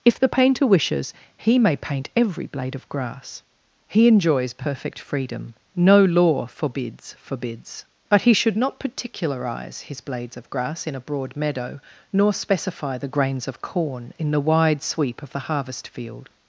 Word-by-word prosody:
If 240 -1 +5
the 265 - +4
painter 260 +1 +4
wishes, 170 - +2 0.2
he 235 +4 +4
may 210 -11 +5
paint 140 -1 -5
every 235 -7 +1
blade 130 -2 -6
of 135 - -11
grass. 130 -1 -7 0.4
He 225 +3 +6
enjoys 160 - +4
perfect 135 +2 -6
freedom; 130 -4 -6 0.2
no 195 +3 +8
law 175 -7 +4
forbids 130 -3 -6
forbids. 120 -4 -9 0.2
But 205 -2 +5
he 240 - +8
should 225 0 +2
not 260 +5 -1
particularise 145 - -5
his 140 -2 -10
blades 125 -2 -8
of 120 - -15
grass 145 +6 -4
in 145 - -4
a 130 - -10
broad 140 -2 -6
meadow, 140 -3 -4 0.3
nor 205 +1 +5
specify 170 -9 -2
the 140 0 -7
grains 135 -3 0
of 130 -3 -8
corn 135 -9 -5
in 150 -2 -2
the 150 - +2
wide 155 0 +3
sweep 145 -6 -2
of 140 - -13
the 140 +3 -5
harvest 135 -3 -4
field. 115 -2 -11
145 Hz, 165 wpm, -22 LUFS, 130-185 Hz, 0.4 s, no